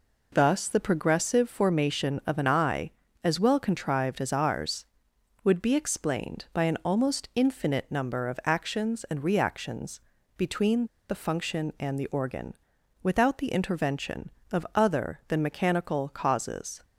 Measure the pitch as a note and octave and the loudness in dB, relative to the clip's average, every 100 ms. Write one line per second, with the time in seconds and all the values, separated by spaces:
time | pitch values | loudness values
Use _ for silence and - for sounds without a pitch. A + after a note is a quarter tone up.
0 | _ _ _ - C#3+ F#3+ - G#3+ - D#3+ | _ _ _ 4 4 4 0 -2 2 2
1 | E3 D#3+ - A#3+ A#3+ - G3 D#3+ D3 - | 4 2 4 2 2 2 2 4 2 0
2 | C#3+ C#3 - D3+ C3+ D3+ D3+ C#2+ F2+ _ | -2 -2 -2 0 2 2 2 -2 -6 _
3 | _ _ F3 D#3 A3 C#4 - E3+ - C3+ | _ _ -2 2 2 4 2 -2 0 0
4 | C3 - C3+ C#3 D3+ D2 D#2 - - _ | 0 -2 -2 0 0 0 -4 -8 -12 _
5 | _ _ _ _ G3+ F3+ A3+ C#4+ D4+ - | _ _ _ _ 2 2 2 0 0 -4
6 | D#3 B2+ - - - - E3 D#3+ F3 G3+ | -2 -2 -4 -12 -6 0 0 0 0 2
7 | C4+ C#4 - A#3+ C4+ - D#3 C3+ - C#3+ | 2 0 -4 2 2 2 0 0 -2 -4
8 | C3 B2 B2 B2+ - E3 - G#3+ A3 A3+ | -2 -4 -4 -4 0 -2 -2 -4 -2 -4
9 | - D3+ D3+ G3+ A#2+ - - A#2 - - | -6 -4 0 2 2 -2 -8 -8 -10 -14
10 | _ _ _ - F3 - G#3 A#3 A#3 _ | _ _ _ -6 -4 0 0 2 -2 _
11 | - G3 - D#3+ - E3 D#3 - C#3 C#3 | -10 -6 -2 -2 -4 -4 -4 -4 -4 -4
12 | C#3 C#3+ C3 C#2 B1 - _ _ _ _ | -4 -4 -4 -6 -10 -14 _ _ _ _
13 | F#3 G3+ B3 - C#4 F#3 F#3 E3+ C#3+ C#3 | 0 4 2 2 -2 -2 -2 -2 -2 -2
14 | - - - _ _ F#3 - - A3 D3+ | -6 -8 -12 _ _ -6 -2 2 2 2
15 | - - _ D#3 D3+ - F#3 F3 - D3 | -4 -10 _ -2 -2 0 0 0 -2 -4
16 | C#3 - C#3 A#2+ - G1+ - - _ | -4 -2 0 0 -2 -8 -10 -14 _